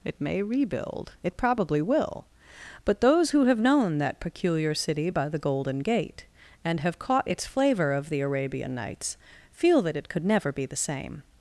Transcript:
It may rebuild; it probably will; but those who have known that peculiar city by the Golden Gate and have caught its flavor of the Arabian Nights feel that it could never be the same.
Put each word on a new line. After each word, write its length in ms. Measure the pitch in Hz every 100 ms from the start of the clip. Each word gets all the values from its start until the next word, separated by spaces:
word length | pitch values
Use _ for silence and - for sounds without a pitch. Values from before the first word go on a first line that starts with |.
It 160 | - -
may 220 | 147 175
rebuild; 720 | 208 254 247 - - - - -
it 140 | 175 -
probably 440 | 247 240 175 151
will; 440 | 170 294 - - - _ - - - -
but 160 | - 202
those 300 | 240 330 320
who 140 | 294
have 140 | 254 233
known 400 | 247 294 202 147
that 200 | 143 -
peculiar 540 | 170 - 180 160 156
city 360 | 151 - 147 165
by 200 | 175 143
the 100 | 151
Golden 420 | 147 135 135 135
Gate 460 | 139 226 - - - _ - -
and 160 | 170 165
have 180 | 170 -
caught 300 | - 262 -
its 180 | 175 -
flavor 460 | 262 277 220 147
of 160 | 139 147
the 120 | 147
Arabian 540 | 139 139 135 131 135
Nights 420 | 127 110 - - - - - -
feel 280 | - 339 330
that 140 | 170 143
it 120 | -
could 160 | 170
never 280 | 175 214 143
be 140 | 139 135
the 100 | 143
same. 460 | - 139 135 147 - _